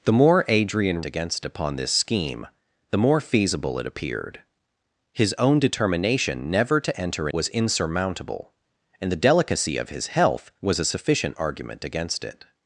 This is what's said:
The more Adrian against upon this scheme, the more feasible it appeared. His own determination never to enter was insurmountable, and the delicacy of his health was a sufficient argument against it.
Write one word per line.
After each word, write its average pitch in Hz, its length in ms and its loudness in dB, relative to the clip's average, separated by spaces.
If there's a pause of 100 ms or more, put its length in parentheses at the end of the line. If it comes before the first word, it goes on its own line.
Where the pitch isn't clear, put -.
The 113 80 4
more 151 340 6
Adrian 101 580 2
against 80 400 -4
upon 73 320 -4
this 65 160 -4
scheme, 71 540 -2 (440)
the 98 60 0
more 135 240 4
feasible 78 580 0
it 60 80 -6
appeared. 60 540 -8 (720)
His 104 260 0
own 139 200 4
determination 95 920 0
never 135 300 2
to - 180 -4
enter 87 320 -4
was 82 180 -2
insurmountable, 92 1000 -2 (500)
and 92 120 -2
the 87 40 0
delicacy 101 600 2
of 62 140 -6
his 71 180 -8
health 131 420 0 (100)
was 92 200 0
a 78 40 0
sufficient - 540 -2
argument 69 460 -6
against 80 400 -6
it. - 220 -14 (180)